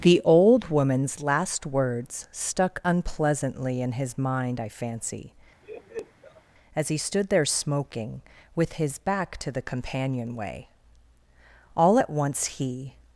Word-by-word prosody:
The 175 0 +7
old 190 +4 +7
woman's 140 -1 +1
last 145 +4 0
words 130 -3 -2
stuck 185 -1 -1
unpleasantly 150 -7 -1
in 125 0 -3
his 125 -2 -5
mind, 130 -2 -2
I 110 - -7
fancy, 115 0 -8 1.4
as 155 -2 -1
he 155 -1 -1
stood 200 +6 -1
there 185 -7 +4
smoking, 135 - -2 0.3
with 165 -1 0
his 150 -4 -3
back 195 -3 -3
to 145 - -6
the 130 -1 -6
companionway. 125 -4 -6 1.1
All 180 +9 +6
at 265 - +4
once 145 -3 -1
he 130 -1 -6
140 Hz, 125 wpm, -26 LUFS, 125-165 Hz, 1.4 s, The